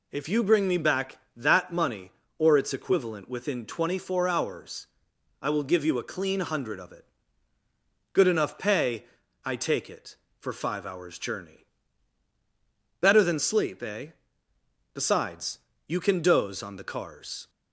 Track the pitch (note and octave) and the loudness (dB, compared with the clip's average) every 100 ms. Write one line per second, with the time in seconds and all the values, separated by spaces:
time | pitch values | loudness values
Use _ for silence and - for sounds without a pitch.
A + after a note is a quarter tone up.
0 | _ D3 C#3+ A3 G3 G#3+ G3 F3+ D3+ C3 | _ -8 0 0 4 4 4 2 2 0
1 | C3 - _ A#2+ C3 F3+ - E3+ D#3 G#2 | -4 -12 _ -2 4 4 2 -2 -2 -4
2 | F#2 _ _ _ D#3 D3 C3+ C3+ - F3+ | -12 _ _ _ 6 6 2 -6 0 0
3 | A#2+ G#2+ F#2+ B2 C#3+ B2+ A2+ - E3 F#3 | 0 -10 -8 -6 -4 -6 -8 -4 -2 -2
4 | - F#3 F3+ E3+ A#2 F2 - - - _ | -2 -2 0 0 -2 -6 -14 -16 -16 _
5 | _ _ _ _ C#3 D3+ C3+ E3 D3 B2+ | _ _ _ _ -2 0 2 2 2 0
6 | - - F#3+ F#3+ E3 D#3 A2+ F#2+ F2+ E2+ | -4 -6 -2 -2 -2 -4 -4 -8 -12 -18
7 | _ _ _ _ _ _ _ _ _ _ | _ _ _ _ _ _ _ _ _ _
8 | _ - F3+ E3 D3 - G3 F#3+ C3 A#2 | _ 4 6 4 0 0 0 2 2 -2
9 | - _ _ _ C3 B2+ - C#3 - F2+ | -10 _ _ _ -8 -6 0 -2 -2 -18
10 | - - _ _ C3 A2+ B2+ G#2 F#2+ F#2 | -20 -20 _ _ -10 -6 -6 -6 -8 -10
11 | F2+ E2+ - G#2 E2 D2 _ _ _ _ | -12 -10 -6 -6 -10 -20 _ _ _ _
12 | _ _ _ _ _ _ _ _ _ _ | _ _ _ _ _ _ _ _ _ _
13 | F#3+ G#3+ F3+ D#3 - G#3+ C#3 F#2 A2+ G#2+ | 4 6 4 0 0 0 -2 -6 -8 -8
14 | D3+ _ _ _ _ _ _ _ _ C#3 | -12 _ _ _ _ _ _ _ _ -6
15 | - F#3+ G#2+ E2+ - - _ _ - F3 | 0 0 0 -6 -10 -10 _ _ -6 0
16 | G3+ F#3 E3 D3+ G2+ G2 G2+ G2 - B2+ | 0 2 4 4 4 -8 -10 -10 -8 -8
17 | F2+ D2 - - - _ _ | -8 -12 -14 -14 -14 _ _